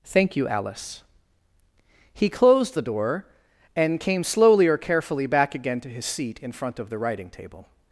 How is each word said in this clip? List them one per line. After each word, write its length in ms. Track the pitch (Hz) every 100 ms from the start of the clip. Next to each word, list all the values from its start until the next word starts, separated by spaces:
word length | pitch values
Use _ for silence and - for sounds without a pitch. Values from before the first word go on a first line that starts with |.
Thank 320 | - 190 190
you, 120 | 143 123
Alice." 560 | 107 101 98 - - _ _ _ _ _ _ _ _ _ _ _
He 160 | - 202
closed 460 | - 247 269 240
the 80 | 160
door, 440 | 120 107 110 175 - _ _ _ _
and 260 | - 160 160
came 220 | - 185
slowly 440 | 165 - 226 208 170
or 100 | 151
carefully 500 | - 165 - 143 135
back 280 | 147 139
again 240 | 139 127 123
to 80 | 127
his 160 | 120
seat 360 | - - 123 107
in 100 | 123
front 280 | 113 127 120
of 100 | 107
the 80 | 110
writing 320 | 117 101 90
table. 380 | - 90 82 - _ _